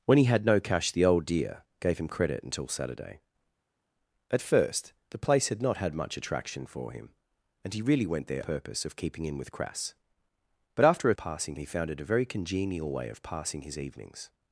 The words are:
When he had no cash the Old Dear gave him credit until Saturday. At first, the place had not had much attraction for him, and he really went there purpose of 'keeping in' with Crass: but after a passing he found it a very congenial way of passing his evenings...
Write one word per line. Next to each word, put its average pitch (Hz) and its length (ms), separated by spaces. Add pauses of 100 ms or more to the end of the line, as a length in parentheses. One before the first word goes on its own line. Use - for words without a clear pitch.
When 135 120
he 143 60
had 117 220
no 107 140
cash 90 320
the 87 140
Old 87 200
Dear 78 380 (160)
gave 87 200
him 80 80
credit 76 360
until - 240
Saturday. 60 540 (1080)
At 123 120
first, - 500 (180)
the - 80
place 143 300
had 110 140
not 127 160
had 87 160
much 78 220
attraction - 500
for 62 260
him, 55 220 (500)
and 98 80
he 110 100
really 127 240
went 78 200
there 67 200
purpose 69 400
of - 100
'keeping 80 300
in' 73 140
with - 120
Crass: - 440 (800)
but 127 100
after 156 260
a 107 60
passing 78 420
he 73 80
found 82 240
it 73 100
a 73 60
very 117 180
congenial 95 680
way 62 200
of - 120
passing 76 420
his 73 140
evenings... 65 520 (220)